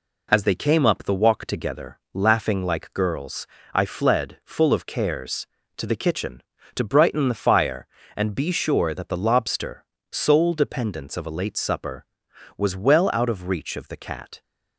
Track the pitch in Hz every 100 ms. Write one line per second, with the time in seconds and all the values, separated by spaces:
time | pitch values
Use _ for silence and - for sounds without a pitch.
0 | _ _ _ 107 101 92 143 160 123 95
1 | - 98 110 110 - 90 78 69 67 -
2 | _ 98 104 113 - 98 90 82 - -
3 | 92 78 69 - - - - 98 101 -
4 | 139 90 71 - _ - 156 101 - 127
5 | 101 73 65 - - _ _ - 104 110
6 | 180 - - 62 _ _ _ - 113 143
7 | 175 - 135 117 - 101 73 64 - _
8 | - - 107 104 156 170 - 127 82 78
9 | 90 90 107 123 123 - 65 - _ _
10 | _ - - 151 170 156 139 - 113 80
11 | 69 - 80 80 101 - - 82 - 67
12 | _ _ _ - - - 101 92 110 156
13 | 190 113 120 98 90 87 - - 69 76
14 | - 64 - - _ _ _